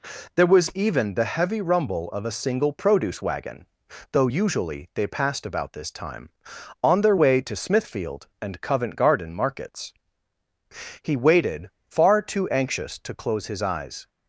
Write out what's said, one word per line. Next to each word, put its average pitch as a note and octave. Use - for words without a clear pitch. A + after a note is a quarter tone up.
There F3
was F3+
even D#3
the A2+
heavy F3+
rumble C#3
of G#2
a A#2
single C3
produce D#3+
wagon, C#2+
though C3+
usually A#2+
they G#2
passed C#3
about E2
this -
time C2
on E3+
their G#3
way C3+
to A#2
Smithfield F#2+
and G2
Covent B2
Garden A2+
markets. -
He D#3
waited, A#2+
far G3
too G3
anxious C3
to -
close A2
his G2+
eyes.... D#2+